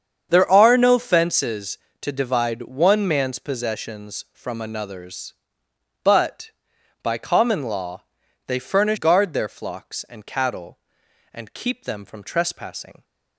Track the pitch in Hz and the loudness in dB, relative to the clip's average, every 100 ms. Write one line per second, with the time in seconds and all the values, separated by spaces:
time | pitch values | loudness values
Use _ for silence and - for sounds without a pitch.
0 | _ _ _ 175 185 190 226 247 247 247 | _ _ _ 4 6 8 8 6 6 4
1 | - 170 170 - 127 107 98 - _ _ | 4 2 2 0 -2 -4 -8 -12 _ _
2 | - 135 123 123 120 117 120 131 175 214 | -6 -4 0 0 0 -4 -8 2 2 4
3 | 196 147 131 127 - 127 117 110 - 107 | 2 0 -2 -4 -6 -4 -4 -4 -8 -12
4 | 104 - - _ 127 113 110 110 104 95 | -10 -12 -14 _ -8 -6 -6 -6 -8 -10
5 | 90 - - _ _ _ _ _ _ _ | -12 -14 -14 _ _ _ _ _ _ _
6 | 196 196 127 - - _ _ _ _ _ | 4 4 2 -6 -20 _ _ _ _ _
7 | 117 117 - 180 240 185 127 101 90 92 | -4 -4 2 2 4 0 -2 -4 -6 -10
8 | _ _ _ _ - 127 - 196 208 214 | _ _ _ _ -6 -6 0 0 0 0
9 | 160 180 202 139 107 - 101 92 _ - | 2 2 2 -2 -4 -6 -8 -8 _ -12
10 | - 113 - 135 131 101 87 _ _ _ | -12 -16 -8 -2 -2 -4 -12 _ _ _
11 | _ _ _ 117 110 - 240 240 - 104 | _ _ _ -16 -14 -8 -6 -6 -8 -8
12 | 101 107 - 170 170 - 101 - - - | -10 -16 -4 -2 -2 -6 -12 -12 -14 -20
13 | _ _ _ | _ _ _